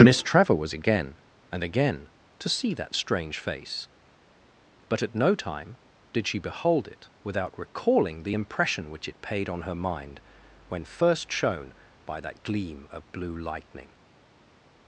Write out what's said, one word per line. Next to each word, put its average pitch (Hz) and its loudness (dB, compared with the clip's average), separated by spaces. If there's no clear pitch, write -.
Miss 127 10
Trevor 175 6
was 76 -2
again 78 0
and 90 -2
again 87 -2
to - -6
see 214 -2
that - -8
strange 82 -2
face, - -8
but 110 0
at 107 -6
no 135 4
time 90 -10
did 117 -2
she 107 -4
behold 156 -2
it - -20
without 95 -4
recalling 87 0
the 101 0
impression 107 -2
which 78 -10
it - -16
paid 98 -4
on 87 -6
her 87 -6
mind 78 -6
when 85 -6
first - 0
shown 78 -2
by 78 -8
that 76 -12
gleam 85 -4
of 82 -14
blue 87 -6
lightning. 78 -8